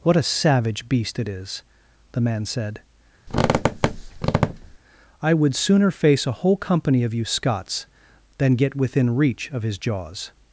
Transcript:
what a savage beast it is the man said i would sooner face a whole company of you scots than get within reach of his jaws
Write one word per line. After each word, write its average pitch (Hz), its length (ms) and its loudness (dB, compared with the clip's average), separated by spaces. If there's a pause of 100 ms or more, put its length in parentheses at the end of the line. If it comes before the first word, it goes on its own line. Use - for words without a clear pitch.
what 170 140 4
a 143 60 4
savage 117 640 0
beast 120 300 0
it 107 100 -4
is 98 320 -10 (520)
the 123 80 0
man 113 240 0
said 107 360 -6 (2500)
i 160 140 2
would 147 200 2
sooner 196 360 4
face 147 340 2
a 139 60 -2
whole 190 260 2
company 147 460 0
of 113 100 -2
you 117 120 -2
scots - 600 -4 (540)
than 131 160 4
get 139 200 0
within 127 400 0
reach 135 360 -2
of 127 100 -6
his 107 160 -4
jaws 95 540 -8 (220)